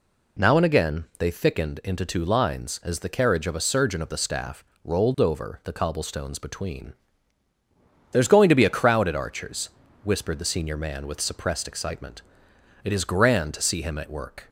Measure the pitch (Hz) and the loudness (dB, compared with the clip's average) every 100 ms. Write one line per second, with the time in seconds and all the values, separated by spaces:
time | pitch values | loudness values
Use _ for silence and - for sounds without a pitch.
0 | _ _ _ - 98 151 175 143 82 78 | _ _ _ 0 4 4 4 4 2 -2
1 | 78 _ 87 - 160 - 78 71 - 92 | -8 _ -4 0 0 0 -4 -6 -6 -6
2 | 90 92 85 117 101 65 62 - 85 85 | -4 -2 0 2 0 -2 -8 -8 -8 -6
3 | 90 - 123 85 85 78 - 135 135 87 | -6 -2 0 2 -2 -4 -2 0 0 -2
4 | 78 76 - 69 62 - _ _ - 85 | -6 -6 -4 -6 -6 -12 _ _ -4 0
5 | 113 131 95 73 55 - - - 87 78 | 2 2 0 0 -8 -10 -12 -4 -4 -2
6 | - 78 69 71 73 - 98 67 62 - | -6 -8 -8 -10 -12 -8 -8 -8 -12 -18
7 | _ _ _ _ _ _ _ _ _ _ | _ _ _ _ _ _ _ _ _ _
8 | _ 120 127 208 196 135 95 - 123 113 | _ 2 8 8 8 8 6 6 4 4
9 | 90 73 60 - - - - _ _ _ | 2 -2 -6 -10 -12 -10 -10 _ _ _
10 | 98 98 - 76 - 92 78 76 78 69 | -2 -2 -2 -4 -4 -4 -4 -6 -6 -8
11 | 71 73 - - - 80 - - 80 85 | -8 -6 -6 -4 -4 -4 -8 -8 -8 -8
12 | 67 - _ _ _ _ _ _ 101 101 | -12 -18 _ _ _ _ _ _ -4 -2
13 | - 90 120 110 76 - - 85 71 76 | 0 4 6 4 0 -4 -4 -2 -4 -6
14 | 73 73 62 - - | -8 -10 -12 -16 -20